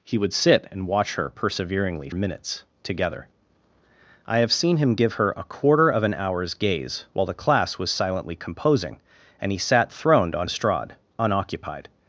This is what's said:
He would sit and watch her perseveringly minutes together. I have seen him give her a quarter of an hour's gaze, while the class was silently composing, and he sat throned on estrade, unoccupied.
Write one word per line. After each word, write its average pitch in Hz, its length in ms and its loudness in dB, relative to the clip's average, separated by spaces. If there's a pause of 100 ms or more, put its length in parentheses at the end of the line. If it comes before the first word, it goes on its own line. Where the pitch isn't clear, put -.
He - 140 -4
would 101 160 0
sit - 380 4
and 95 160 -6
watch 101 280 0
her 76 140 -2
perseveringly 92 840 -2
minutes 92 520 -6 (200)
together. 92 440 -4 (960)
I 113 120 0
have 117 140 2
seen 170 240 2
him 143 180 4
give 113 200 2
her 104 220 2
a 98 80 -12
quarter 151 440 4
of 120 160 2
an 104 100 0
hour's 90 400 -4
gaze, 82 600 -2
while 95 120 2
the 90 80 -6
class 127 440 0
was 92 120 -4
silently 92 460 -4
composing, 90 640 -2 (400)
and 101 120 -4
he 95 60 -2
sat 117 340 2
throned 117 440 2
on 90 140 -4
estrade, 90 460 -2 (280)
unoccupied. 95 720 -2 (200)